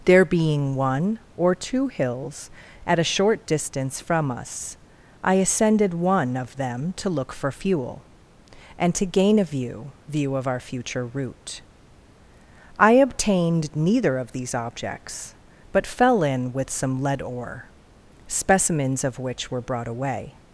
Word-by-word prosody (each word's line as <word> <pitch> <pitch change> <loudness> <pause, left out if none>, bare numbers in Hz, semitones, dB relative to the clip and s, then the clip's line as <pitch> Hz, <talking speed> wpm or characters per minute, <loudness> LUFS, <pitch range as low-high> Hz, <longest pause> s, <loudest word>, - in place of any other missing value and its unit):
There 185 0 +9
being 150 -6 +1
one 135 +12 0 0.2
or 180 +2 +3
two 260 +8 -2
hills 135 - -5 0.4
at 175 0 +3
a - - +4
short 200 +6 +2
distance 140 -3 -3
from 160 -5 0
us, 120 - -8 0.5
I 185 - +4
ascended 210 +1 +4
one 175 -6 +1
of 125 -2 -7
them 135 +5 -5
to 200 - -3
look 135 -7 -3
for 140 - -4
fuel, 165 - -3 0.7
and 175 0 +2
to 205 - 0
gain 195 +4 +4
a 205 - +4
view 140 -2 -7 0.2
view 145 -2 -2
of 135 0 -3
our 125 -1 -2
future 125 0 -7
route. 125 -1 -9 1.2
I 210 +2 +9
obtained 175 - +3
neither 170 - +2
of 125 -4 -6
these 125 -1 -6
objects, 115 0 -7 0.4
but 195 - +3
fell 245 -6 +4
in 125 -3 -1
with 135 -1 -4
some 130 -1 -2
lead 140 -2 -1
ore, 125 -1 -10 0.6
specimens 145 -9 +2
of 130 -2 -3
which 125 -1 -6
were 125 -1 -4
brought 120 -1 -5
away. 130 +2 -6
145 Hz, 145 wpm, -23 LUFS, 130-185 Hz, 1.2 s, There